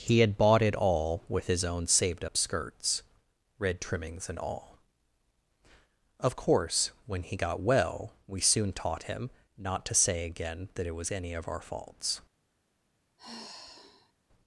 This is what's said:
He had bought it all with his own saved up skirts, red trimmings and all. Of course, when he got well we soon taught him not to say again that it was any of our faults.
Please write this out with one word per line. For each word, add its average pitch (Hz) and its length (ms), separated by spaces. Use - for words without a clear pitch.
He 117 160
had 107 160
bought 110 280
it 107 120
all 82 540
with 92 160
his 90 180
own 87 220
saved 85 400
up 82 140
skirts, - 680
red 92 220
trimmings 82 480
and 85 100
all. - 400
Of 127 160
course, - 560
when 92 180
he - 120
got 85 240
well 110 520
we 98 120
soon 104 320
taught - 380
him 113 220
not 92 300
to - 80
say 85 320
again 82 480
that 90 120
it 82 100
was 85 140
any 90 220
of 82 160
our 85 140
faults. - 580